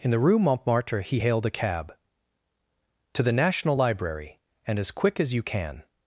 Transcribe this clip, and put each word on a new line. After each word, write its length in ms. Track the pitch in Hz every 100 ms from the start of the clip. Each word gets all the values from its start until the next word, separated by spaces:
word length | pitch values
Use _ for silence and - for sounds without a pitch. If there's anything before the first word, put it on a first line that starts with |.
In 60 | 127
the 100 | 117
rue 200 | 143 220
Montmartre 600 | 175 127 - 120 - 107
he 180 | 92 127
hailed 280 | 117 113 110
a 40 |
cab: 440 | - 104 85 78 - _ _ _ _ _ _ _ _ _ _ _
"To 80 | -
the 120 | 123
National 440 | 120 170 - 160 135
Library! 640 | 127 104 87 78 73 - _ _ -
And 100 | 104
as 140 | 98
quick 280 | - 196 -
as 140 | 143
you 80 | 123
can!" 400 | - 104 80 69 - _